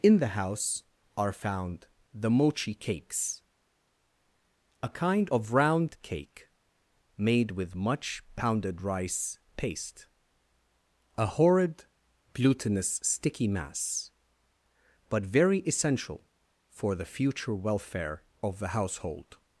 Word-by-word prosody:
In 210 +1 +11
the 185 - +1
house 100 0 -1 0.3
are 100 -1 +1
found 95 -4 -5 0.3
the 110 +1 -2
mochi 135 -2 +4
cakes, 105 - -3 1.4
a - - -3
kind 190 +3 +1
of 120 -2 0
round 155 +3 +5
cake 70 -1 -10 0.7
made 115 +1 +3
with 90 -1 -6
much 110 +11 -2
pounded 105 -7 -1
rice 95 -2 -2 0.2
paste, - - -6 1.1
a 110 - +2
horrid 165 - +4 0.5
glutinous 125 -7 +2
sticky 115 - +1
mass, 95 -8 -2 1.0
but 110 -2 0
very 185 - +5
essential 155 -5 0 0.4
for 100 -2 -2
the 95 +1 -7
future 135 -4 -1
welfare 95 -6 -3 0.2
of 100 -3 -3
the 100 -3 -4
household 95 -4 -5
105 Hz, 105 wpm, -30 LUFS, 95-135 Hz, 1.4 s, In